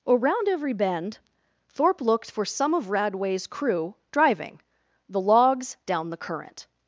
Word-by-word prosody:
Around 285 - +3
every 300 -9 0
bend 195 -1 -2 0.5
Thorpe 335 +3 +2
looked 225 -2 +1
for 210 - -3
some 280 - 0
of 345 -3 0
Radway's 195 -2 -2
crew 180 - -3 0.2
"driving" 310 +2 +2 0.5
the 195 0 -2
logs 255 +6 +4
down 165 -3 -3
the 165 - -8
current. - - -10
225 Hz, 140 wpm, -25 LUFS, 190-280 Hz, 0.5 s, logs